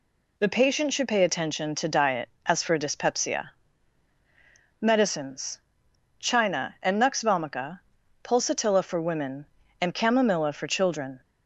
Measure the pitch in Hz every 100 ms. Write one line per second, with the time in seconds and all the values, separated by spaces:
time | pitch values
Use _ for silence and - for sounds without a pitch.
0 | _ _ _ _ 208 - 247 - 302 -
1 | 254 208 175 - 160 - 151 151 165 156
2 | 139 123 117 _ - 170 - 160 143 -
3 | 160 - 147 71 - _ _ _ _ _
4 | _ _ _ _ _ _ _ _ 220 214
5 | 208 165 135 131 - - _ _ _ _
6 | _ _ - 247 214 151 127 - 185 202
7 | 262 - 226 180 156 131 135 190 _ _
8 | _ _ - 240 240 294 220 190 - 175
9 | 165 160 139 135 147 _ _ _ 175 -
10 | 226 254 247 170 151 147 156 - 185 151
11 | 135 131 _ _